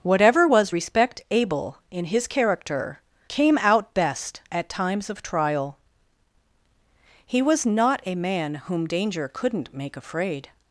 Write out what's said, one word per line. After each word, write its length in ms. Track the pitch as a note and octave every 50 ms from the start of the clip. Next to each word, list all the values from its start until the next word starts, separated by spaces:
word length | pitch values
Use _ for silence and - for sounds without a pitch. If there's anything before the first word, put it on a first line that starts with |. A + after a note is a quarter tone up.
| _
Whatever 440 | F3 F#3+ F#3+ G#3 A3 B3 E4 F4
was 280 | D#4+ B3+ G#3+ G3+ -
respect 520 | - E3+ - - _ A3+ A#3 B3+ - - - _
able 460 | G3+ A#3 A#3+ F#3+ D#3+ C#3 - - C3+ _ _ _
in 140 | - F3+ F3
his 220 | D#3 G3 A#3+ A#3+
character 760 | - - C4+ A#3+ G#3+ F3+ - _ - D3+ C3 - - C#3+ - _ _ _ _ _ _
came 280 | - - D4 D#4 D4+ B3
out 360 | G3+ G3+ G#3+ A3+ G3+ _ _
best 460 | F#3+ E3+ D3 C3 - - - - - _ _
at 180 | - E3+ E3+ _
times 400 | - - F#3 F3+ G3 G#3 G3 -
of 140 | G3+ -
trial. 560 | - - - E3 D#3 D3+ D3+ C#3+ C#3 C#3 C#3+ _ _ _ _ _ _ _ _ _ _ _ _ _ _ _ _ _ _ _ _ _ _ _ _ _ _ _ _ _ _
He 160 | _ - B3+
was 240 | C4 D4 D#4+ D#4 -
not 360 | A#3 G#3 A3 A3+ B3+ C#4 - -
a 100 | F#3+ F#3
man 400 | F3 F3 F#3 G3 F3 D#3 D3 D3 D3 -
whom 200 | - F3+ E3 E3
danger 420 | D#3+ E3+ F3 G3+ G#3+ F3 E3 C#3+ C3
couldn't 460 | - - - B3+ B3+ F3+ B2+ - -
make 220 | C3+ C#3 C#3+ -
afraid. 520 | C3 - - - D#3+ F#3 G3 D#3 C#3 B2+ - _ _ _ _